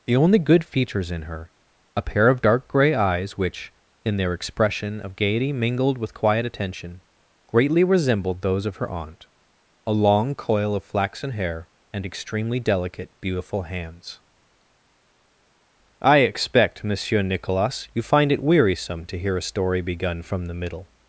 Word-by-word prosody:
The 120 - +3
only 170 +11 +6
good 165 +2 +5
features 105 - -2
in 85 -2 -6
her 80 0 -12 0.4
a - - 0
pair 105 +4 +4
of 130 -1 +2
dark 115 +4 +3
grey 140 +2 +4
eyes, 95 - 0
which, 90 -3 -4 0.3
in 105 -2 0
their 95 -2 -1
expression 105 +3 -2
of 95 -2 -12
gaiety 110 +7 0
mingled 130 +1 0
with 110 -2 -7
quiet 110 +2 +1
attention, 95 -5 -8 0.4
greatly 145 +10 +4
resembled 120 - +1
those 95 +1 -1
of 100 -3 -4
her - - -5
aunt 80 -3 -10 0.6
a 110 - -1
long 105 +5 +3
coil 105 -2 -1
of 100 - -4
flaxen 105 +8 -3
hair, 85 -6 -5 0.2
and 100 -1 -6
extremely 110 +6 -4
delicate, 95 -6 -2
beautiful 95 +1 -5
hands. 85 -1 -10 1.8
"I - - +7
expect, - - +3
Monsieur 105 +1 0
Nicolas, 95 +5 -2
you 115 - -2
find 150 +2 +4
it 140 - +1
wearisome 95 - +2
to 90 - -8
hear 95 +1 -2
a 90 - -3
story 95 -2 -1
begun 85 -1 -4
from 90 0 -6
the 85 - -8
middle?" 85 +1 -9
100 Hz, 155 wpm, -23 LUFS, 90-120 Hz, 1.8 s, I